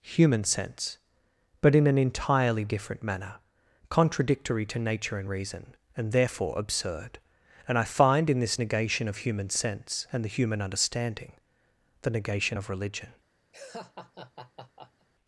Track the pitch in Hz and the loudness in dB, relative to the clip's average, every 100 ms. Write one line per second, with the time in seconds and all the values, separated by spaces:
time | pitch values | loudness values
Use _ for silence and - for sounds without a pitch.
0 | - - 160 113 104 - 95 - - - | -2 4 6 6 0 -2 -4 -8 -10 -10
1 | _ _ _ _ _ _ 147 147 147 135 | _ _ _ _ _ _ 6 6 6 4
2 | 131 - - 135 123 110 104 107 - - | 2 0 2 4 4 0 -2 -4 -4 -8
3 | 107 95 101 - _ _ _ _ _ - | -6 -6 -8 -16 _ _ _ _ _ 2
4 | 160 - 131 139 - 117 107 120 113 110 | 4 2 0 0 0 -4 -2 -2 -2 -2
5 | - 104 95 95 98 92 - - _ - | -4 -6 -6 -6 -6 -10 -14 -20 _ -6
6 | 110 127 127 - 95 - 104 - 95 80 | 0 2 2 0 -4 -2 -4 -4 -4 -8
7 | - - _ _ _ - - 120 107 - | -10 -18 _ _ _ -16 0 0 0 6
8 | 135 143 160 127 117 - 110 110 110 - | 6 8 4 2 0 -2 0 0 0 -2
9 | 110 101 123 104 98 - 117 104 - - | -2 -4 -4 -4 -2 -2 -2 -6 -8 -10
10 | - 123 110 - 117 104 98 - - 120 | -6 -4 -4 0 0 0 -4 -2 -2 -2
11 | 120 107 - - _ _ _ _ _ _ | -4 -6 -14 -20 _ _ _ _ _ _
12 | 120 110 101 101 - 104 98 95 101 - | -2 -2 -2 -2 -2 -4 -6 -6 -4 -6
13 | - - _ _ _ - - 226 - - | -14 -20 _ _ _ -20 -16 -16 -16 -18
14 | - - 131 - 127 - 131 - - _ | -20 -20 -20 -18 -20 -20 -20 -20 -20 _
15 | _ _ | _ _